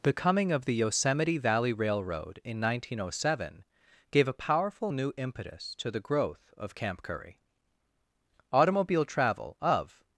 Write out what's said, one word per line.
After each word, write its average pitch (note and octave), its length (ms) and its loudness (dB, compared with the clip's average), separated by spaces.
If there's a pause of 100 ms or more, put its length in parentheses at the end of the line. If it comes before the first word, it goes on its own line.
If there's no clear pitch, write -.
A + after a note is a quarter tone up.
The C#3 100 4
coming F#3+ 380 2
of C3+ 140 0
the C3 80 0
Yosemite C#3 640 2
Valley A#2+ 360 2
Railroad G2 720 -2
in A2+ 160 -6
nineteen A#2 400 -2
oh F#2 120 -4
seven F#2 540 -4 (440)
gave C#3+ 180 6
a C3+ 60 -4
powerful F#3+ 580 -2
new C3+ 280 -2
impetus B2+ 600 -10
to A#2+ 120 -6
the A2 80 -4
growth A2 580 -2
of G#2 160 -10
Camp G2 300 -6
Curry. - 380 -10 (1120)
Automobile E3 520 4
travel, A2+ 560 -2
of B2 400 0 (160)